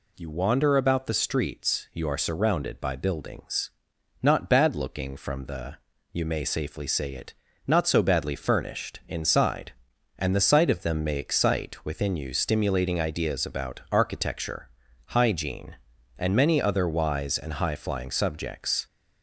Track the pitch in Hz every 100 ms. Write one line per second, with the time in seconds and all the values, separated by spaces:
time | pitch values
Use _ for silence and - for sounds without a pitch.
0 | _ - 82 80 98 127 147 139 131 131
1 | - 110 - 135 82 - - - - -
2 | 78 71 - 82 107 85 62 57 69 67
3 | 92 82 55 53 - - - _ _ _
4 | _ _ 131 151 87 127 156 90 65 -
5 | 69 67 - 67 67 67 62 76 _ _
6 | _ 85 80 80 76 82 73 - 71 -
7 | 71 65 - - _ _ - 165 170 117
8 | 92 85 73 71 - 104 52 - - -
9 | - 85 80 139 104 50 - - _ _
10 | _ - 92 95 - 151 165 98 85 80
11 | 78 71 69 - 117 62 50 - - 78
12 | 101 87 67 64 - 110 104 95 90 87
13 | 80 80 78 69 - 67 65 - - 104
14 | 113 - - - - - - _ _ -
15 | - 120 120 85 76 53 50 - - _
16 | _ - 92 104 151 156 104 95 90 80
17 | 78 71 71 - 78 71 85 73 - 65
18 | 65 - 95 78 65 50 - - - _
19 | _ _